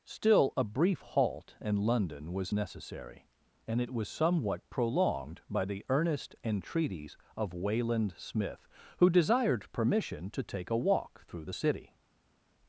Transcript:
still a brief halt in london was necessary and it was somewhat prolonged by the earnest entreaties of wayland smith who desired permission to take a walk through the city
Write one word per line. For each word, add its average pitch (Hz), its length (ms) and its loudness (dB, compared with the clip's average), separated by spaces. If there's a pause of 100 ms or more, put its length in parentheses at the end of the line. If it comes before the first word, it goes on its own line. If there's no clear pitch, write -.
still 196 520 4
a 135 60 2
brief 135 380 0
halt 78 600 -2
in 104 140 0
london 95 580 0
was 95 220 -2
necessary 80 760 -6 (400)
and 117 140 -2
it 123 120 -4
was 113 140 -2
somewhat 143 600 0
prolonged 117 800 -2
by 95 160 0
the 196 240 -4
earnest 156 560 -2
entreaties 101 720 -2 (180)
of 95 180 -4
wayland 110 640 0
smith - 520 -4 (300)
who 180 100 8
desired 170 640 2
permission 113 580 0
to 131 120 -4
take - 280 -6
a 113 60 2
walk - 480 -2
through 80 220 -8
the - 100 -6
city - 420 -2 (760)